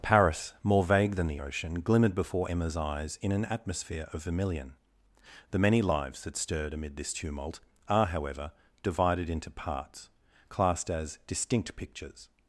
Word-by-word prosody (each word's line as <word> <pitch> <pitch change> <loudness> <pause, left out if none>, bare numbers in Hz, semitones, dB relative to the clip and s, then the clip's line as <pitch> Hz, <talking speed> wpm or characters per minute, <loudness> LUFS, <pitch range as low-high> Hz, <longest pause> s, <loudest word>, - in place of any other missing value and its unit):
Paris, 100 -7 +5
more 100 -1 +6
vague 100 +2 +5
than 90 -3 0
the 75 -2 -5
ocean, 80 +5 -5
glimmered 115 -1 +5
before 90 0 -1
Emma's 85 -1 -2
eyes 75 -1 -3
in 100 - -1
an 100 +2 +1
atmosphere 95 -8 -5
of 80 -2 -7
vermilion. 85 -6 -3 0.8
The 100 - 0
many 105 +4 +6
lives 75 -9 0
that - - -8
stirred 75 -1 -2
amid 75 -2 -8
this 75 - -3
tumult 75 +1 -7 0.3
are, 110 +1 +5
however, 75 -3 -5 0.3
divided 90 -1 +2
into 80 -2 -5
parts, 65 - -8 0.4
classed 90 0 +1
as 80 -3 -4
distinct - - 0
pictures. - - -13
85 Hz, 155 wpm, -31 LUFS, 75-100 Hz, 0.8 s, more